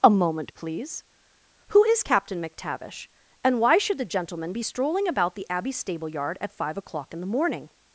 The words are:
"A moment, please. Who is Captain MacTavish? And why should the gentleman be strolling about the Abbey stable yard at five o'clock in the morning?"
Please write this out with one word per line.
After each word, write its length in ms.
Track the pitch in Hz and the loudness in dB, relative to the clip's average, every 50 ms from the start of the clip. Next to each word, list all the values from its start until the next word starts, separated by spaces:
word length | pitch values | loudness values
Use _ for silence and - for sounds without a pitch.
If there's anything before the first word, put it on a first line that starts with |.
| - | 10
"A 60 | 220 | 8
moment, 440 | 208 196 180 165 160 160 147 - _ | 8 6 4 2 0 -2 -6 -8 _
please. 500 | - 165 165 160 170 262 320 - - _ _ _ _ _ _ _ _ _ _ _ _ _ | -10 -8 -6 -6 -6 -6 -8 -10 -14 _ _ _ _ _ _ _ _ _ _ _ _ _
Who 160 | - - 403 427 | 4 4 6 6
is 200 | 415 453 440 | 6 2 0
Captain 400 | - - 262 196 - - 196 175 | 0 0 0 0 0 -4 -8 -6
MacTavish? 680 | 170 160 _ - - 165 135 - - - - - - _ _ _ _ _ _ _ - | -6 -8 _ -10 -8 -8 -8 -6 -8 -14 -14 -14 -16 _ _ _ _ _ _ _ 0
And 160 | 262 254 233 | 2 2 4
why 180 | 220 240 311 | 4 4 4
should 200 | 415 - - 392 | 4 4 0 -2
the 80 | 262 247 | -2 -2
gentleman 480 | 170 - 190 175 - 180 160 160 170 | -2 -2 -2 -2 -2 -6 -6 -6 -6
be 120 | 190 233 | -4 -6
strolling 460 | 233 - - - 262 294 330 392 403 | -6 -6 -2 -2 0 0 0 0 0
about 280 | 392 277 208 180 180 - | 0 2 2 0 0 0
the 100 | 214 - - | -6 -6 -4
Abbey 220 | 180 180 185 262 | -4 -4 -4 -4
stable 360 | 262 - - - 175 165 160 | -6 -6 -6 -4 -4 -4 -4
yard 300 | 160 156 147 143 151 180 - | -4 -4 -2 -2 -2 -4 -4
at 120 | - 202 | -8 -10
five 260 | _ - 160 151 156 | _ -4 -4 -4 -4
o'clock 360 | 196 - - - 151 135 _ - | -6 -10 -6 -8 -8 -6 _ -10
in 60 | 165 | -8
the 60 | 180 | -6
morning?" 440 | 190 214 262 320 339 220 143 139 156 _ _ _ _ | -2 0 0 0 0 -2 -4 -8 -14 _ _ _ _